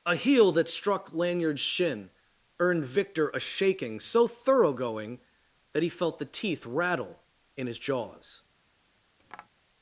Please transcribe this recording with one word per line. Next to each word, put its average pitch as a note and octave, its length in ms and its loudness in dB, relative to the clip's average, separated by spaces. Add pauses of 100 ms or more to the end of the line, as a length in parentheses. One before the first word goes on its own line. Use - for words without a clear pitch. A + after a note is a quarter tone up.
A F3 120 0
heel A3 380 6
that D#3 140 2
struck - 460 -2
Lanyard's E3 480 0
shin A#2+ 480 -2 (500)
earned F3 260 2
Victor D3+ 440 -2
a C3 100 -4
shaking C#3+ 600 -2
so A#3 280 2
thoroughgoing B2+ 920 0 (540)
that D#3 100 0
he E3+ 60 -2
felt D#3+ 280 -4
the D3 80 -6
teeth - 400 -4
rattle C3+ 560 -4 (340)
in C3 120 -6
his A#2 100 -6
jaws. - 640 -6 (1400)